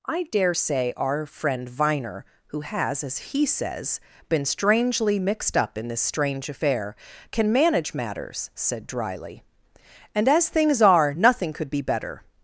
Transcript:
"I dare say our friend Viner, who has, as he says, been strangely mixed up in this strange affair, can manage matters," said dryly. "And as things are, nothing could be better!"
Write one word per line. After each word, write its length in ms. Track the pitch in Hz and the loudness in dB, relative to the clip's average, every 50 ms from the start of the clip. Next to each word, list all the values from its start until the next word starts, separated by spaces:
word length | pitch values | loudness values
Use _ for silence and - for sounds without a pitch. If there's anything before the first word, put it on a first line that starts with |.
| _ | _
"I 180 | - 285 359 349 294 | -4 -4 -4 -4 0
dare 240 | - 208 190 180 170 | 0 2 2 2 2
say 400 | - - - 147 131 123 123 - | 0 -2 0 0 0 0 0 -2
our 300 | - 139 135 143 151 156 | -2 -2 0 0 -2 -4
friend 420 | 147 - - - 147 131 123 123 | -8 -8 -2 -2 0 0 0 -4
Viner, 580 | 123 123 131 151 151 151 143 123 107 90 101 - _ _ _ _ | -8 -2 0 2 2 2 0 -2 -6 -8 -10 -14 _ _ _ _
who 140 | _ - 151 | _ -8 -8
has, 420 | 147 - 208 190 139 113 143 - - | -6 -4 -2 -2 0 -2 -2 -4 -6
as 140 | 135 - | -8 -8
he 280 | - - - - 277 294 | -10 -10 -4 0 0 0
says, 540 | 254 - - 113 87 65 - 107 - - - - _ - - - _ | 0 0 -4 -4 -6 -6 -6 -6 -8 -8 -8 -10 _ -20 -20 -4 _
been 160 | 165 151 143 | 0 0 0
strangely 720 | 139 - - 190 202 214 233 240 247 233 - 226 208 208 196 | -2 -4 0 2 2 4 4 2 0 0 0 0 0 0 2
mixed 380 | 185 190 214 - - - - | 0 -2 -2 -2 -4 0 0
up 200 | 156 117 - _ | 0 0 0 _
in 100 | 107 113 | -6 -6
this 140 | 120 117 117 | -4 -4 -4
strange 480 | - - - 156 147 143 139 135 131 - | -4 -4 -2 0 0 0 -2 -4 -6 -8
affair, 460 | 139 - - 143 131 110 101 104 104 - - - - - - - | -6 0 0 0 2 0 -2 -6 -10 -14 -20 -20 -20 -20 -18 -6
can 200 | - 220 214 208 | 0 2 2 4
manage 440 | 220 254 311 339 294 180 151 - - | 4 4 4 4 2 2 -2 -2 -4
matters," 560 | 143 120 110 101 - 67 - - - - - _ | -4 -4 -4 -4 -6 -8 -8 -8 -10 -12 -12 _
said 320 | - - - 123 113 107 | -8 -6 -4 -4 -6 -8
dryly. 580 | - - 123 113 101 92 82 80 90 92 123 _ _ _ _ _ _ _ - _ - - - - _ _ | -6 -4 -4 -2 -2 -4 -6 -8 -12 -14 -16 _ _ _ _ _ _ _ -20 _ -20 -20 -20 -20 _ _
"And 160 | 214 220 254 | 2 4 4
as 200 | 285 339 349 - | 4 4 2 2
things 320 | - 320 311 302 285 214 | 2 2 2 2 4 6
are, 320 | 226 196 180 165 151 147 | 6 8 8 6 4 2
nothing 420 | 143 165 202 240 247 - 180 156 | 2 4 4 4 4 4 -4 -6
could 180 | 151 - 160 135 | -4 -4 -4 -2
be 100 | - 143 | -2 -2
better!" 440 | 135 135 120 113 - 87 78 - - _ _ _ | 0 0 -2 -2 -2 -6 -10 -12 -16 _ _ _